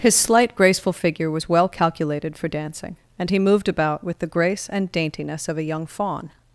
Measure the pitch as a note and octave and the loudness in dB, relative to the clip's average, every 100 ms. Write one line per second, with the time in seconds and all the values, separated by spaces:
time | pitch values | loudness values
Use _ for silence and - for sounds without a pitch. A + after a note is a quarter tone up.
0 | A#3+ G#3 - A3+ A#3+ - F#3+ F#3 F#3+ F3 | 6 4 4 4 4 4 4 4 -2 0
1 | F3 D#3 D#3+ D#3 - E3+ F#3 - E3+ - | -2 0 -4 -4 2 2 2 2 0 0
2 | D3+ D3 D#3+ D3+ E3 D3+ D3+ D#3+ - F3 | -4 -2 -6 -6 -6 -4 -8 -10 -14 -16
3 | _ - F3 G3 G3 G3+ G3 E3 D#3 D3+ | _ -8 0 2 4 4 2 0 0 -2
4 | E3+ E3+ E3 E3+ E3+ G3+ - G3 F#3 F3 | -6 -6 -4 0 0 -2 -6 -4 -2 -2
5 | D#3 - D3 D#3 - D#3 D#3 D#3 D#3+ - | -4 -4 -8 -8 -6 -6 -4 -6 -8 -6
6 | G3+ D#3 E3 _ _ | -4 -4 -10 _ _